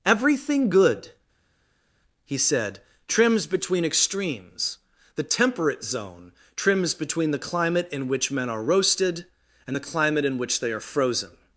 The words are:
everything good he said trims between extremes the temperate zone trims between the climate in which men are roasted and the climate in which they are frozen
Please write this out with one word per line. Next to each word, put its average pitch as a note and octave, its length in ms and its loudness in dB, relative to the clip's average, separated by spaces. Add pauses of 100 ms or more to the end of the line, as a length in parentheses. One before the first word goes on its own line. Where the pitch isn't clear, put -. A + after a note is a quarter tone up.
everything C4 640 2
good D#3+ 400 4 (1160)
he C#3 120 -6
said A2 420 0 (280)
trims A3 400 4
between F3+ 380 -2
extremes C#3 920 -4 (360)
the D#3 80 -4
temperate F3 640 0
zone F#2 480 -8 (240)
trims F#3+ 360 2
between D#3 380 -2
the C#3+ 80 -2
climate E3+ 540 -2
in C3+ 160 -6
which C3 220 -2
men B2+ 180 -2
are A2 140 -4
roasted F3+ 640 0 (420)
and C3 100 -4
the C#3 60 -4
climate D3+ 440 0
in C3+ 140 0
which - 220 -2
they A#2+ 120 -2
are G#2+ 80 -6
frozen A#2+ 480 0 (280)